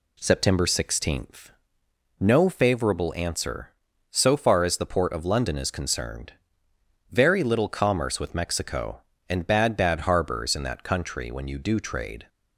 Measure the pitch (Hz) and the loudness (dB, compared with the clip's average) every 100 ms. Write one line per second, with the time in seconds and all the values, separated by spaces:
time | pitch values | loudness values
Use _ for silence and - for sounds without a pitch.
0 | _ _ - 90 - 92 90 - - - | _ _ 0 2 4 2 2 0 -2 -4
1 | - 67 - - - _ _ _ _ _ | -2 -4 -6 -20 -20 _ _ _ _ _
2 | _ _ 98 135 185 - 123 123 113 87 | _ _ 4 4 4 2 2 2 0 0
3 | 85 85 87 80 - - - _ _ _ | -2 -2 -4 -4 -6 -8 -12 _ _ _
4 | _ - 131 143 - 92 87 - 85 - | _ 2 2 4 4 4 4 0 -2 0
5 | 90 82 87 113 110 73 67 - 67 - | 0 -2 0 0 0 -2 -6 -6 -4 -4
6 | 58 57 62 _ _ _ _ _ _ _ | -6 -12 -16 _ _ _ _ _ _ _
7 | _ - 147 196 127 113 104 - 101 92 | _ 4 4 4 2 0 0 0 2 2
8 | 65 - 76 87 87 - - 67 55 - | -2 -4 -6 -6 -4 -6 -4 -6 -6 -12
9 | _ _ _ 92 80 107 117 104 87 80 | _ _ _ -4 0 2 2 2 0 0
10 | 85 90 73 58 57 76 67 58 - 92 | 2 2 2 -6 -4 -4 -6 -8 -4 -4
11 | - - 58 64 67 69 71 110 - 64 | -4 -8 -8 -8 -8 -6 -2 -2 -2 -8
12 | 53 55 - _ _ | -8 -12 -18 _ _